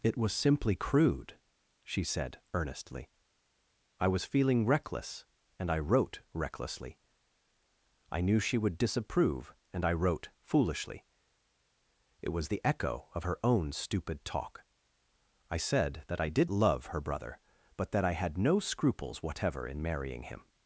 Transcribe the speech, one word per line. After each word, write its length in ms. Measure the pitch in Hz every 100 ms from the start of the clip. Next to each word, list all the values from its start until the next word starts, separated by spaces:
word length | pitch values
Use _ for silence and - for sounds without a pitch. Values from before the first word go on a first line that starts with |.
"It 140 | 113 110
was 160 | 110
simply 420 | - 147 143 110
crude," 640 | 95 - 143 156 67 - - _ _ _ _
she 200 | - -
said 380 | 85 85 65 - _
earnestly. 540 | 87 73 65 - 64 - _ _ _ _ _ _ _ _ _
"I 80 | 92
was 180 | 92
feeling 400 | - 139 135 123
reckless 600 | 110 151 - 58 - - - _ _ -
and 100 | 90
I 80 | 80
wrote 440 | 76 127 101 - _
recklessly. 680 | 82 73 - 62 - 64 - _ _ _ _ _ _ _ _ _ _ _
I 100 | 82
knew 180 | 90 110
she 180 | - 120
would 220 | 104 82
disapprove 760 | 113 - 107 180 135 65 60 - _
and 140 | 90
I 80 | 85
wrote 360 | 85 90 80 - _
foolishly. 640 | - 156 98 69 - - _ _ _ _ _ _ _ _ _ _ _ _
It 80 | -
was 180 | 85 78
the 140 | 101
echo 440 | - - 71 60 -
of 100 | 82
her 160 | 87 82
own 280 | 123 117 76
stupid 540 | - - 95 - 76
talk. 380 | - 73 - - _ _ _ _ _ _ _ _ _
I 80 | 82
said 460 | - 139 76 69 -
that 140 | 87
I 80 | 80
did 200 | 78 170
love 360 | 98 107 67 -
her 140 | 78
brother 400 | 73 69 58 - _ _ _ -
but 140 | 92
that 120 | 104
I 80 | 95
had 260 | 87 87 80
no 220 | 117 196
scruples 600 | - - 147 - 67 55
whatever 440 | 80 - 95 67 62
in 160 | 73
marrying 420 | 80 78 67 60
him." 200 | - 60 _ _